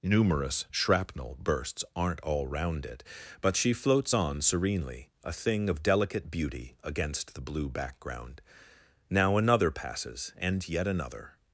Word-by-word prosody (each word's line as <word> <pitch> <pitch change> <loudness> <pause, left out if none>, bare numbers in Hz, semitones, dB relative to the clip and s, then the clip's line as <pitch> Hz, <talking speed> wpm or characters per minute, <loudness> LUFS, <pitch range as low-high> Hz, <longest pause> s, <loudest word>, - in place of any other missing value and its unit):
Numerous 90 -8 +3
shrapnel - - +1
bursts - - -2
aren't 85 -2 -1
all 75 -3 -2
round 75 0 -3
it, - - -12 0.4
but 95 -1 +2
she 120 +6 +5
floats 135 +2 +3
on 75 -11 +1
serenely, 85 -5 +1 0.2
a - - -5
thing 105 -3 0
of 80 -4 -2
delicate 95 -4 +2
beauty 65 -6 -5
against 75 -2 -3
the - - -11
blue 75 +2 -4
background. 60 -1 -8 0.7
Now 95 +1 +5
another 115 +2 +5
passes - - -7
and 90 0 -1
yet 85 +4 -1
another. 85 -10 -5
85 Hz, 140 wpm, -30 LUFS, 75-100 Hz, 0.7 s, she